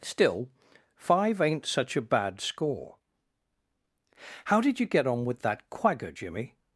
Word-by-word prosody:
Still, 125 +1 +1 0.5
five 195 +3 +2
ain't 155 -1 +2
such 130 -2 -1
a - - +3
bad 100 -3 0
score. 145 -5 -4 1.5
How 210 +1 +5
did 275 0 +2
you 245 - +1
get 140 - +3
on 120 -1 0
with 125 0 -4
that - - -3
quagga, - - 0
Jimmy - - -10
145 Hz, 140 wpm, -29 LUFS, 125-205 Hz, 1.5 s, How